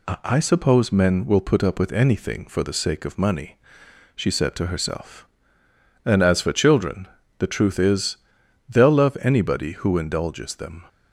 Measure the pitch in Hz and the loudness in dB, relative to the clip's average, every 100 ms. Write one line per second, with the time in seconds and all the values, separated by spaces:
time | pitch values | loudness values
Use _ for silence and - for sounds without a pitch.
0 | - 95 95 131 - - - 127 113 98 | -10 -10 -2 -2 0 0 4 2 4 2
1 | 95 92 78 101 - 104 98 - 90 95 | 2 0 2 0 2 0 0 -2 -2 2
2 | 135 101 - 53 - - - - 92 - | 2 0 -4 -10 -6 -6 -4 -4 -4 -4
3 | - - 98 80 71 _ _ - - - | -8 -2 -2 -2 -8 _ _ -20 -20 -20
4 | _ - 92 - 71 - 87 87 - - | _ -6 -4 -2 -4 -2 -6 -4 -6 -8
5 | - - - _ _ _ _ _ _ _ | -12 -20 -20 _ _ _ _ _ _ _
6 | - 98 90 87 82 - 143 143 87 95 | 0 4 4 2 -2 2 4 4 0 -10
7 | 92 _ _ _ 92 - 101 95 95 98 | -16 _ _ _ -6 0 0 2 2 2
8 | - - _ _ _ _ - 123 131 147 | -2 -10 _ _ _ _ -2 4 4 4
9 | 139 - 127 135 80 67 73 87 101 90 | 2 0 0 0 0 -2 -4 -4 -2 0
10 | 80 80 82 - - - - 85 - _ | -2 -4 -4 -8 -14 -12 -14 -14 -20 _
11 | _ | _